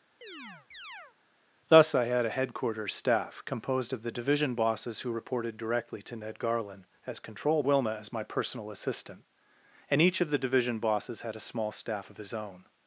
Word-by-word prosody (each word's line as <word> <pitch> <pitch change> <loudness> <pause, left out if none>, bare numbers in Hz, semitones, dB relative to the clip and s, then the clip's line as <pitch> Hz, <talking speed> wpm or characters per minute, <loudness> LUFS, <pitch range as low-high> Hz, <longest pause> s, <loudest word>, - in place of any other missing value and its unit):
Thus 160 -1 +11
I 125 - +4
had 120 0 +1
a - - -1
"Headquarters 110 -5 -2
Staff" - - +1
composed 130 +2 -2
of 115 - -7
the 120 0 -4
Division 140 +2 +1
Bosses 115 0 0
who 120 -3 -4
reported 115 -1 -4
directly 115 -2 -3
to 120 - -8
Ned 110 0 -10
Garlin 105 -5 -3 0.2
as - - -6
Control 150 +8 0
Wilma 135 -6 +2
as 105 -1 -10
my 110 -2 -3
personal 105 -1 -4
assistant. 105 - -5 0.7
And 140 - +5
each 180 +2 +5
of 165 -4 +1
the 145 - +2
Division 125 -3 +1
Bosses 110 +1 -1
had 115 -2 -6
a 110 - -7
small 110 0 -2
staff 105 -3 -5
of - - -19
his 105 +1 -7
own. 100 -5 -8
115 Hz, 175 wpm, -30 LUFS, 110-130 Hz, 0.7 s, Thus